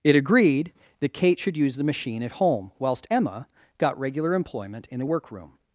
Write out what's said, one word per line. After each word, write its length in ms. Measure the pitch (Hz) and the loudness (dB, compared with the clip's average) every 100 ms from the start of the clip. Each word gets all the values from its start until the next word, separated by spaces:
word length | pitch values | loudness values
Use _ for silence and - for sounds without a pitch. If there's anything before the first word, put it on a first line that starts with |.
It 120 | 151 | 6
agreed 580 | 143 139 240 190 139 170 _ _ _ | 4 6 4 6 2 -4 _ _ _
that 140 | 143 | -6
Kate 260 | - 180 175 | 0 2 2
should 180 | - 156 | -2 0
use 180 | 143 | -2
the 80 | 131 | 0
machine 400 | 147 143 131 113 | -2 -2 -6 -6
at 100 | 120 | -8
home, 380 | - 185 120 98 _ | 0 0 0 -6 _
whilst 280 | 131 123 - | -4 -4 -2
Emma 360 | 247 151 101 131 _ _ _ | -2 -2 -6 -16 _ _ _
got 200 | 147 131 | -2 0
regular 360 | 135 139 160 | -4 -2 -2
employment 540 | 185 - 120 98 107 - | -2 -2 -8 -10 -12 -10
in 120 | 123 | -6
a 40 | |
workroom. 540 | 135 165 - 101 78 _ _ | -2 -4 -4 -18 -18 _ _